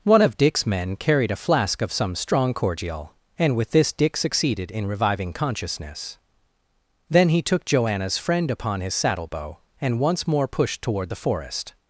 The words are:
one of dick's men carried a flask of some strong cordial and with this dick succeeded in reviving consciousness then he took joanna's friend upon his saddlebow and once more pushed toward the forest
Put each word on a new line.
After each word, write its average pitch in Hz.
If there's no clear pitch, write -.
one 220
of 139
dick's -
men 92
carried 135
a 101
flask 123
of 107
some 92
strong 127
cordial 82
and 143
with 113
this 156
dick 151
succeeded 101
in 104
reviving 98
consciousness -
then 175
he 165
took -
joanna's 104
friend 170
upon 104
his 92
saddlebow 80
and 120
once 165
more 143
pushed -
toward 95
the 98
forest -